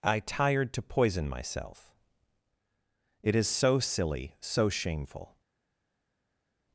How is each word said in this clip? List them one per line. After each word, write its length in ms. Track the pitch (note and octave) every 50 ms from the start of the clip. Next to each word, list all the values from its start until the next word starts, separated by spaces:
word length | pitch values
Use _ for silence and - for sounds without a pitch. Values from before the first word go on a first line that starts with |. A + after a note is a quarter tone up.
| -
I 160 | G#2 G#2+ A2
tired 540 | - - - - C#3+ C#3+ C#3 C#3 C3+ B2 -
to 80 | -
poison 480 | - _ - C#3 B2 A2 F2+ F2+ D2+ C#2+
myself.... 640 | B1+ B1 - - - - - - - - - - _ _ _ _ _ _ _ _ _ _ _ _ _ _ _ _ _ _ _ _ _ _ _ _ _ _
It 140 | - G#2+ G#2
is 120 | A2+ G#2+
so 320 | - - - C#3+ C3 C3 C3+
silly, 560 | B2 - - - F2+ D#2 D2 B1 C2+ D2 - _
so 300 | - - - B2 A2 G#2
shameful.... 640 | - - - F2+ D#2+ D2+ C#2 - - E2 E2+ - _ _ _ _ _ _ _ _ _ _ _ _ _ _ _ _ _ _ _ _ _ _ _ _ _ _ _ _